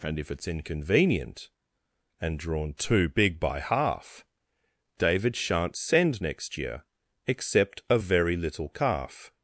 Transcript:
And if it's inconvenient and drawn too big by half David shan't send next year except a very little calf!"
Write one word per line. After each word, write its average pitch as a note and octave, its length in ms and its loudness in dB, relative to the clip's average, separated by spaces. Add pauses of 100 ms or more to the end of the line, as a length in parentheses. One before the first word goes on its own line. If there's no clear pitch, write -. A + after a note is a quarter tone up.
And D#2 160 -4
if D2+ 120 -8
it's D2 160 -8
inconvenient D#2+ 1000 0 (680)
and E2 180 -2
drawn D#2 360 -4
too F#2 360 2
big F2+ 300 2
by C#2+ 200 -2
half A#2 680 -4 (720)
David G2 380 2
shan't E2+ 400 -2
send D#3+ 460 2
next - 360 -6
year B1 280 -8 (420)
except - 640 0
a A#2+ 80 6
very F2 400 2
little D#2+ 320 -4
calf!" F2 600 -4 (140)